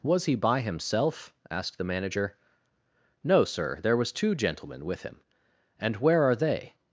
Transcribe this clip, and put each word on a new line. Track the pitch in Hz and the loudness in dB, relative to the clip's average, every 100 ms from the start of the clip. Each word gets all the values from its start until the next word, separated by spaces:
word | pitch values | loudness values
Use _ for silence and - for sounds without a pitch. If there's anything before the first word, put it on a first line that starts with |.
"Was | 135 180 | 2 0
he | 156 | 2
by | 123 117 127 | 2 2 2
himself?" | 110 82 - 107 151 - - _ - | 0 -4 -2 0 0 -2 -18 _ -8
asked | 87 - - | -6 -6 -6
the | |
manager. | 90 90 95 101 101 _ _ _ _ _ _ _ _ _ | -4 -2 -2 -2 -4 _ _ _ _ _ _ _ _ _
"No, | 147 185 | 2 4
sir. | 98 - 76 73 | 4 0 -4 -2
There | 110 117 | 0 2
was | 120 | 0
two | - 214 | -2 -2
gentlemen | 175 98 73 73 64 | 0 -2 -2 -12 -10
with | 78 92 | -6 -6
him." | - - _ _ _ _ _ _ | -8 -14 _ _ _ _ _ _
"And | 110 104 | -4 0
where | 147 165 | 2 4
are | 135 | 4
they?" | 117 156 101 - _ _ | 2 0 -2 -6 _ _